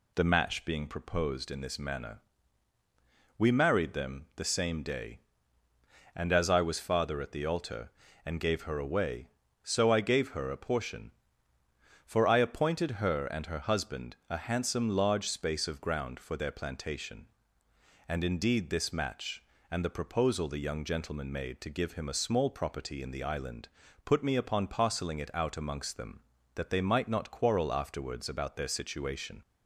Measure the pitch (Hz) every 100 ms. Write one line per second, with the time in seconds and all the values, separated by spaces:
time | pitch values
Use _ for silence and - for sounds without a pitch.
0 | _ - 85 87 - - - 78 76 -
1 | - 87 76 65 - 69 67 - 71 67
2 | 57 55 _ _ _ _ _ _ _ _
3 | _ _ _ - 113 123 165 110 78 73
4 | 67 67 76 - 80 - 87 80 69 65
5 | 57 57 _ _ _ _ _ _ _ -
6 | - - 87 87 87 90 82 80 - 87
7 | 78 73 67 73 76 85 - 57 58 _
8 | - - - 82 82 80 - 76 69 92
9 | 82 62 - _ _ _ - - 113 110
10 | 104 131 131 - 67 69 - 123 - -
11 | 55 _ _ _ _ _ _ _ _ -
12 | _ 113 104 120 117 - 156 165 165 101
13 | 104 76 69 78 78 78 87 104 - 67
14 | 60 - _ 85 - 120 123 123 117 98
15 | 101 104 - - 82 78 - 73 85 78
16 | 65 73 - 76 73 - 69 65 80 73
17 | - 53 - _ _ _ _ _ _ _
18 | - 85 87 87 110 120 78 82 - 80
19 | 67 - - - _ _ _ 87 85 -
20 | 78 - 127 92 78 73 71 76 73 82
21 | - 73 67 69 65 - 76 71 85 -
22 | 73 - - 117 135 - 76 71 - 69
23 | 65 65 67 76 65 58 - _ - -
24 | - 147 139 131 - 104 95 - 113 -
25 | 87 76 73 82 80 80 76 71 - -
26 | 55 - _ _ _ - 85 95 95 120
27 | 120 110 - - 120 101 76 67 71 -
28 | 65 60 - 71 69 - 67 - 67 76
29 | 69 69 - - - _